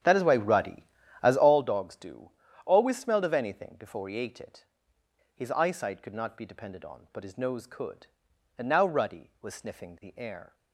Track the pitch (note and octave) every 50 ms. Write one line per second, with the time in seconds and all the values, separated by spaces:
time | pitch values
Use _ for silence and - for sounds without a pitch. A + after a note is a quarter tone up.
0 | _ E3+ F#3 G3 F3+ D#3+ C3+ A#2+ G2+ G#2 G#2+ G2 F2+ F#2 - - _ _ _ _
1 | _ _ - - - A#2+ C3 C#3 D3 D3 D3 D3 C3 B2 G#2 G2+ F#2+ E2+ - _
2 | - F2 C2 A1+ - - _ _ _ _ _ - _ - F#3 G3+ A#3+ C4 B3+ -
3 | - A#3 A3 G#3 F#3 E3 D#3+ C#3+ A#2+ G2+ F#2+ _ - - - _ - - - G#2+
4 | G2 F#2+ G2+ A2+ B2 A2+ - - - - _ - _ _ _ _ _ _ _ _
5 | _ _ _ _ _ _ _ _ C3 A#2+ C3+ C#3+ E3 F3+ F3+ - - G#2 G2 F2+
6 | - A2 G2 A2 A2+ A2 - - A2+ F#2 F#2+ - A2 G2 F#2 F2 - D2+ C#2 B1
7 | _ _ _ G#2+ G2 G2 F2+ - B2+ B2+ B2+ A#2 G#2+ _ - - B2+ G2 - _
8 | - _ _ _ _ _ _ _ _ _ _ - A#2+ B2+ D3+ F3 G3+ F#3 D#3 C#3+
9 | A2 G2 F2+ E2 B1+ _ _ _ - G#2 - - - A2 F#2 - - F2 E2+ -
10 | - F#2+ _ - B2 A2+ G2 F2 F#2+ - _ _ _ _